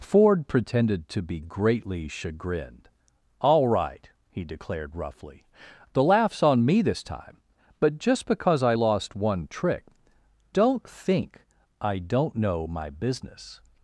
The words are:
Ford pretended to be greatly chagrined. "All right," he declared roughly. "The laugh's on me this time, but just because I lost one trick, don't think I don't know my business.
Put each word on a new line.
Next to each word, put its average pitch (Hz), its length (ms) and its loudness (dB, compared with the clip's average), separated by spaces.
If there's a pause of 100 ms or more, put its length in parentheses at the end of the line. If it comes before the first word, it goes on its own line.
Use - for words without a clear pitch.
Ford 202 460 4
pretended 113 640 0
to 104 120 -4
be 82 180 -8
greatly 95 680 -2
chagrined. 80 840 -8 (500)
"All 143 280 4
right," 87 420 -2 (200)
he 95 140 -10
declared 78 520 -8
roughly. 73 500 -12 (480)
"The 135 100 2
laugh's 202 400 2
on 131 220 4
me 185 160 4
this 117 220 -2
time, - 340 -14 (420)
but 151 180 2
just 247 280 0
because 175 380 2
I 120 100 4
lost 113 420 0
one 98 340 -2
trick, - 380 -4 (680)
don't 240 360 2
think - 540 -4 (380)
I 101 200 -2
don't 120 360 -2
know 90 300 0
my 80 240 -8
business. - 720 -8 (220)